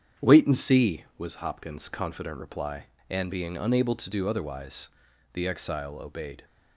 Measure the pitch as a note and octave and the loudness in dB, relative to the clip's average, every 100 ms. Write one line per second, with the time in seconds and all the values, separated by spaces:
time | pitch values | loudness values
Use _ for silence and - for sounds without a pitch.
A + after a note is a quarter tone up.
0 | _ _ A#2+ D#3 - C3+ - C3 A#2 D#2+ | _ _ 8 8 8 2 6 6 4 -2
1 | - - E2+ - E2 D2+ E2+ D2 - - | -12 -10 -10 -6 -8 -8 -12 -8 -8 -6
2 | F2 - E2 C#2+ - - D2 C#2+ - _ | -6 -6 -10 -8 -10 -6 -6 -8 -14 _
3 | _ F#2+ F#2 F2+ E2+ F2 G#2+ B2 A#2+ A#2 | _ -4 -4 -4 -6 -4 0 2 2 -2
4 | - G#2 F#2+ A2 D2 C2+ C#2 - - _ | -4 -2 -2 -2 -6 -10 -10 -10 -10 _
5 | _ _ _ F2 F2 - - D#2 C#2+ D2 | _ _ _ -6 -4 -4 -4 -4 -6 -10
6 | C#2+ D#2+ D2+ C#2+ - _ _ | -12 -10 -10 -12 -20 _ _